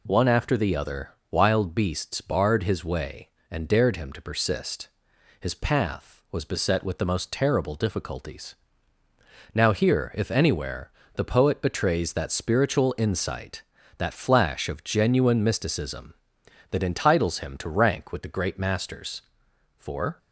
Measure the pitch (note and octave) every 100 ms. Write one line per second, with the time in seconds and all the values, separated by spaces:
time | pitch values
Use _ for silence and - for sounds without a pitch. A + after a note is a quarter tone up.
0 | - G2 B2+ A#2+ - A#2+ G#2 D#2+ C#2+ C#2
1 | C#2 _ _ E2 G2+ A2 F#2+ E2 G2 D2+
2 | - - - F2+ G2+ A2+ F2+ F2+ F2 E2+
3 | C2+ A#1+ - _ _ E2+ D#2 G#2+ B2 F2+
4 | C#2+ - - D#2+ - B1 - - - _
5 | _ _ _ _ F2+ - - D3 F2+ B1
6 | - _ _ E2+ E2 F#2+ - F#2+ - -
7 | F2+ F#2 - - C#3+ B2 D#2 D2+ A2 G2+
8 | - C2 - C#2 - - _ _ _ _
9 | _ _ _ - - A2 A2+ G2+ F#3+ F#2
10 | B1 - - G#2+ D#3+ E2 C2+ B1+ - _
11 | _ - - B2 C#3+ C#3 C3 - G2 E2+
12 | E2+ - D#2 - - A#2 C3+ - C3 -
13 | A2 F#2 - A#1 - - _ _ _ -
14 | E2+ - - B2+ E2 C2 - D2+ - G#2+
15 | A2+ B2+ B2+ A#2 G#2+ - - - C#2+ B1+
16 | C2+ - _ _ _ - _ F#2 F#2 F2
17 | D3+ E3 F#2+ - C#2+ C#2 E2 E2 A2+ D#2+
18 | - F2 - - F#2 - F#2+ F#2+ - D#2+
19 | - - _ _ _ _ _ _ - C#2+
20 | A2 F3 _